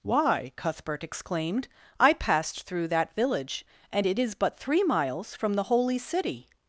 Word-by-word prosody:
"Why," 250 - +2
Cuthbert 155 -1 -5
exclaimed, 170 +7 -3 0.3
"I 265 +5 +9
passed 155 - 0
through 175 -2 -3
that 165 -1 +1
village, 220 - -1 0.3
and 200 -1 +2
it 185 +3 +1
is 245 -4 +1
but 195 -1 0
three 320 +9 +2
miles 185 - 0
from 210 -2 -1
the 200 -1 0
holy 250 +1 +3
city." 345 +9 -3
200 Hz, 160 wpm, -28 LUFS, 165-255 Hz, 0.3 s, I